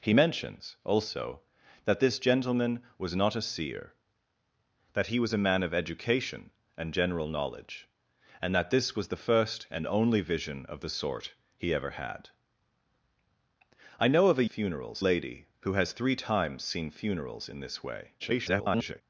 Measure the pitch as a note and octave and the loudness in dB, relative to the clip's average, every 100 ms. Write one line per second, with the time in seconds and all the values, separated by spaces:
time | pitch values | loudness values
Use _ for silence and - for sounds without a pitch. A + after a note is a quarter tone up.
0 | - A2+ E3 - A#1+ G1+ - - - G#2+ | 6 6 6 2 -8 -12 -18 -12 0 0
1 | - - A#1 C2 _ _ - - - G2+ | 0 -6 -8 -10 _ _ -20 -6 0 4
2 | C3 - B2+ B2+ B2+ B2 A#2+ A#2+ - _ | 2 4 2 2 2 0 0 -2 -8 _
3 | F#2 F2+ G2+ A2+ - - D2+ G1+ G1+ _ | -4 2 2 0 -6 -6 -6 -6 -12 _
4 | _ _ _ _ _ _ _ _ _ - | _ _ _ _ _ _ _ _ _ -2
5 | F2+ A#2+ A2+ G#2+ G2 F#2+ F2 E2+ E2+ E2 | 0 0 2 2 2 2 2 -2 -4 -6
6 | - B2+ - A1+ - _ _ - E2 D#2 | 0 0 -2 -10 -16 _ _ -10 -4 0
7 | F2+ E2+ D#2 D2+ C#2 - - - - _ | 0 0 -2 -2 -4 -6 -14 -18 -18 _
8 | _ _ _ - F2+ F#2 E2+ C3 - A2 | _ _ _ -8 0 0 4 2 2 -6
9 | F#2+ F2+ - A2+ A2 - - E2 D#2 G#2 | -6 -6 2 2 2 -4 -10 -6 0 2
10 | A#2 A2 E2 D#2+ - C#2 B1+ D2 D#2 - | 4 2 2 -2 -4 -10 -12 -10 -8 -6
11 | D2 A#1+ - _ _ _ F2 D2+ C#2 - | -4 -6 -10 _ _ _ -2 -2 -2 -8
12 | A#1+ - - _ _ _ _ _ _ _ | -10 -10 -16 _ _ _ _ _ _ _
13 | _ _ _ _ _ _ _ _ - - | _ _ _ _ _ _ _ _ -20 2
14 | A#2+ D#3 G3 C3+ A#2 - G2+ D2 A#1 - | 4 8 6 6 2 0 -2 -2 -6 0
15 | F#2+ F2+ C2+ B1 - _ G2 G2 F2+ - | 4 4 0 -12 -20 _ -2 0 0 0
16 | B2+ B2 - G#2+ D#2+ C2 - F2 D#2+ - | -2 -2 0 0 0 -4 -8 -6 -6 -4
17 | G#2+ F2 C2 A1+ - C#2 C2 - C2+ G#1+ | -4 -2 -4 -10 -12 -10 -10 -10 -10 -10
18 | - _ - A#2+ - G2 G2+ G#2+ - - | -14 _ -2 -2 0 0 2 0 0 -12